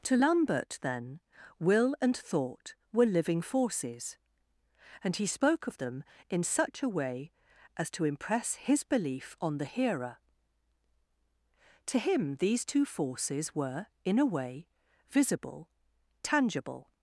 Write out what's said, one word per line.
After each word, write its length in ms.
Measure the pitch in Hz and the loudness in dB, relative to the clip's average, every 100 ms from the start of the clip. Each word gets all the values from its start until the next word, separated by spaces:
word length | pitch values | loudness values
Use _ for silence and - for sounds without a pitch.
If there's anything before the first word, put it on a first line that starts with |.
To 140 | - | 2
Lambert, 640 | 254 277 339 302 147 - - | 4 6 4 4 0 -2 -6
then, 400 | 139 123 120 143 _ - - _ | -4 -4 -6 -14 _ -20 -20 _
Will 360 | 170 208 254 285 | 4 4 4 2
and 160 | 254 247 | 0 0
Thought 580 | - 165 127 - - - _ | -2 -2 -2 -6 -18 -20 _
were 120 | 220 | 4
living 360 | 240 175 160 165 | 4 4 2 0
forces; 760 | - 262 247 - 123 120 - - _ _ _ _ _ _ - - | 0 0 0 -2 -8 -10 -14 -16 _ _ _ _ _ _ -20 -6
and 140 | 196 180 | -4 -2
he 100 | 202 | -2
spoke 400 | - 277 330 - | 2 2 2 -4
of 100 | - | -6
them 280 | 127 127 - - _ | -8 -8 -12 -20 _
in 140 | 175 | -2
such 400 | 170 - - - | 0 0 -2 -2
a 60 | 262 | -4
way 420 | 180 135 127 151 _ _ _ - - | -2 -2 -6 -10 _ _ _ -16 -8
as 140 | 160 | -6
to 140 | - | 0
impress 500 | 156 143 - 226 - | -2 -2 -2 -2 -2
his 280 | - - 285 | -6 0 0
belief 540 | - 262 151 131 - - | 2 -2 0 -6 -10 -6
on 160 | 165 147 | -4 -2
the 80 | |
hearer. 540 | 143 - 254 156 123 117 _ _ _ _ _ _ _ _ _ _ _ _ _ _ _ _ - | -4 -2 0 0 -6 -10 _ _ _ _ _ _ _ _ _ _ _ _ _ _ _ _ -4
To 120 | 254 | -2
him 380 | 254 359 147 139 | 2 2 0 0
these 280 | 190 240 | 0 0
two 200 | - 285 | 0 0
forces 720 | 285 - 139 127 - 143 160 | 0 -2 -4 -4 -4 -4 -4
were, 320 | 156 135 135 214 _ | -4 -4 -6 -12 _
in 140 | 185 214 | 0 2
a 60 | |
way, 420 | 285 160 127 131 - _ _ _ _ | 4 0 -4 -10 -18 _ _ _ _
visible, 600 | 269 285 180 127 - - _ _ _ _ _ | 2 2 0 -4 -14 -18 _ _ _ _ _
tangible. 680 | - 294 247 147 127 131 - _ | 0 2 2 -2 -6 -14 -16 _